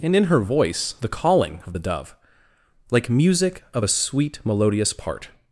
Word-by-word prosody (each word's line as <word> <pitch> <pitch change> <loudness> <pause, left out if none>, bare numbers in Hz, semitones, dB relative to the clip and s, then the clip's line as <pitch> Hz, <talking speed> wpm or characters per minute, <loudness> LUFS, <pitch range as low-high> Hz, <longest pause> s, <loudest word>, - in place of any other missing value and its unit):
And 170 +3 +1
in 205 +1 +5
her 175 -3 +4
voice, 100 - 0
the - - -4
calling 80 +4 +1
of 90 - -13
the 90 - -7
dove; - - -6 0.8
Like 120 0 +2
music 180 +8 +2
of 120 -5 -1
a - - +1
sweet, 135 +8 +1
melodious 105 -1 +1
part. - - -9
120 Hz, 175 wpm, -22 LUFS, 105-165 Hz, 0.8 s, in